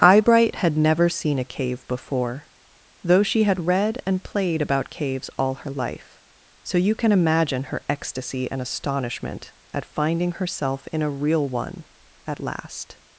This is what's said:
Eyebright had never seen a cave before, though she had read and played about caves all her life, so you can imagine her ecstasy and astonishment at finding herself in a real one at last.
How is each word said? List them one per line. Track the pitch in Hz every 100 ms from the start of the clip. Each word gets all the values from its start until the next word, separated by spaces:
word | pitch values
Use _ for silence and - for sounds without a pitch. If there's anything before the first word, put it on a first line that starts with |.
Eyebright | 180 208 214 233 233
had | - 170 151
never | 156 160 170
seen | - 151 139
a |
cave | 127 - 127 123 -
before, | 123 - 131 123 131 - _ _ _ _ _
though | 170 185
she | 214 220
had | 208 196 165
read | 185 214 220
and | - 185
played | - 208 185 160
about | 147 139 -
caves | - 139 131 - -
all | 135
her | 131 135
life, | 139 120 - - - _ _ _ _
so | - 180
you | 185
can | 220 226
imagine | 196 165 160 160 127
her | 139 - -
ecstasy | 147 - - - 131 127
and | 131
astonishment | 127 - 147 139 123 - 127 - - _ _
at | 143
finding | - - 151 165 175
herself | 170 180 - 135 135 -
in | 156
a | 151
real | 139 147 160 143
one | 123 117 - - _ - _ -
at | 147
last. | 139 - - - - - _